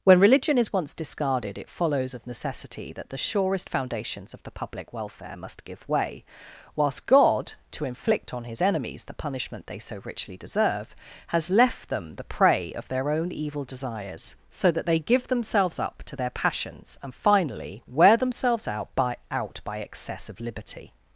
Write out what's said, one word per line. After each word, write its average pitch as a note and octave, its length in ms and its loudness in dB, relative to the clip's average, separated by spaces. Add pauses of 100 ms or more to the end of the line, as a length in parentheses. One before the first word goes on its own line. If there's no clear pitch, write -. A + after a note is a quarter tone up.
When F#3 160 8
religion B3+ 380 6
is A#3 160 0
once E3+ 220 -2
discarded C3 640 -2
it - 100 -12
follows C#3 460 0
of - 100 -12
necessity B2 680 -4
that - 160 -10
the - 80 -8
surest F#3+ 520 0
foundations A#2+ 640 -4
of - 80 -14
the - 80 -12
public - 420 -8
welfare G#2 460 -8
must F2+ 260 -8
give - 240 -12
way, C3+ 360 -2 (520)
whilst D3 300 0
God, D#3+ 480 4 (180)
to - 140 -4
inflict - 480 -2
on A#2+ 120 -6
His A#2 180 -2
enemies C#3+ 400 0
the B2+ 100 -6
punishment C3 540 -6
they G2 100 -8
so G#2 260 -4
richly F#2+ 340 -8
deserve, A2+ 580 -2 (320)
has E3+ 240 0
left A#3+ 380 4
them F#2 240 -4
the - 100 -10
prey G#2+ 520 2
of - 120 -8
their C3+ 240 -2
own E3 200 0
evil D3 320 -4
desires, A2+ 720 -2 (140)
so - 220 4
that D#3 160 -2
they E3 100 4
give A#3 300 2
themselves A3 500 0
up - 300 -4
to - 80 -8
their B2+ 160 -2
passions - 720 -4
and C3 100 -8
finally A#2 760 0
wear E3+ 300 8
themselves B3 500 0
out G#2+ 280 -4
by B2 220 0 (120)
out A#2+ 340 -4
by G#2+ 160 -6
excess - 500 -4
of G2+ 100 -10
liberty. - 540 -8 (220)